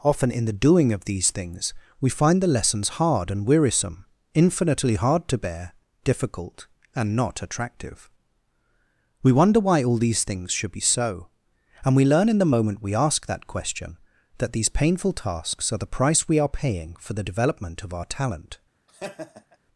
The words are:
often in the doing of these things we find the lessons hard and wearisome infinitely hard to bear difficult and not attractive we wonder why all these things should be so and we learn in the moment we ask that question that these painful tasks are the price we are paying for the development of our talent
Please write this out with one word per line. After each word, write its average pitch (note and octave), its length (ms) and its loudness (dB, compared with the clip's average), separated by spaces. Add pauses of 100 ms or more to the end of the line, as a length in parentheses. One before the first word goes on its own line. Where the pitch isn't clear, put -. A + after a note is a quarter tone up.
often C#3+ 280 2
in A#2+ 140 -2
the A2 140 -4
doing D3 320 6
of G2 140 -4
these G2 240 0
things F2 440 -6 (260)
we C3 100 2
find E3 320 2
the F#3+ 60 2
lessons A2 520 0
hard B2+ 300 0
and G2+ 180 -2
wearisome B2 580 2 (280)
infinitely D#3 640 2
hard C#3+ 320 0
to C3 100 0
bear F2 380 -10 (280)
difficult - 640 -4 (300)
and G#2+ 200 -2
not A#2 280 -2
attractive - 680 -10 (1120)
we C3 100 6
wonder F#3 280 6
why F#3 240 2
all A#2+ 140 2
these A2+ 260 0
things F#2 280 -8
should - 200 -4
be G2+ 80 -12
so A2 480 -2 (580)
and C3 100 4
we C3+ 100 6
learn D#3+ 240 4
in G#3+ 100 2
the E3+ 140 4
moment A2 300 0
we G2+ 140 -4
ask C#3+ 300 0
that - 220 -8
question E2+ 500 -10 (400)
that A#2+ 160 -4
these A2+ 160 -2
painful F3 420 0
tasks - 580 -8
are G#2+ 80 -4
the - 200 -8
price D3+ 320 0
we D#3 100 4
are D3 80 2
paying E2+ 480 -4
for - 160 -16
the G2+ 120 -4
development F#2+ 600 -4
of E2+ 80 -12
our F2 140 -8
talent - 540 -8 (1160)